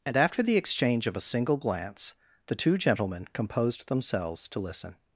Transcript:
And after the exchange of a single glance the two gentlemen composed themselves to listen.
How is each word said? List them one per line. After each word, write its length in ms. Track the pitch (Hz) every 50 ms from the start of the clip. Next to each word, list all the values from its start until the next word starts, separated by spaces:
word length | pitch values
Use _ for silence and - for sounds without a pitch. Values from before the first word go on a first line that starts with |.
| _
And 120 | 139 123
after 240 | 131 151 175 - -
the 160 | 226 233 226
exchange 480 | 196 - - - - 139 123 120 117 -
of 80 | 117 90
a 60 | 95
single 360 | - - - 120 123 147 147
glance 580 | 139 - 117 92 85 87 101 101 - - - - _ _ _ _ _ _
the 80 | - -
two 220 | - - 160 180
gentlemen 500 | 190 - 143 107 95 104 95 92 90 92 - _
composed 540 | - 113 101 - 123 117 120 117 - -
themselves 600 | - 135 131 127 - - 95 87 82 82 - -
to 120 | - - 104
listen. 360 | 95 87 82 - - 90 90 _ _ _ _